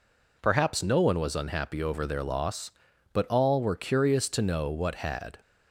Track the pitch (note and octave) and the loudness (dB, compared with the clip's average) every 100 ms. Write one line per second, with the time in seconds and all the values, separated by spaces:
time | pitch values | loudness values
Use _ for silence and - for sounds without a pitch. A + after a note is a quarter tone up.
0 | _ _ _ _ G#2+ G#2 D3+ - F#2 C#3+ | _ _ _ _ 2 2 2 0 2 4
1 | E3+ E2+ D2+ D2+ D2 E2 C#2+ D2+ D#2 D2+ | 4 2 0 -2 -4 -4 -4 -4 -2 -2
2 | D2 C#2+ C#2 C2 D#2 - - _ _ _ | -2 -2 -2 -2 -2 -6 -14 _ _ _
3 | _ G#2 - B2 C3+ C#3 A#2 F2+ - C3 | _ -2 2 2 4 2 0 -4 0 2
4 | C#3 C3+ - - G2+ E2 D2 D#2 F2 - | 4 2 0 0 0 0 -2 -2 -4 -2
5 | D#2+ B1+ - - _ _ _ | -6 -6 -10 -16 _ _ _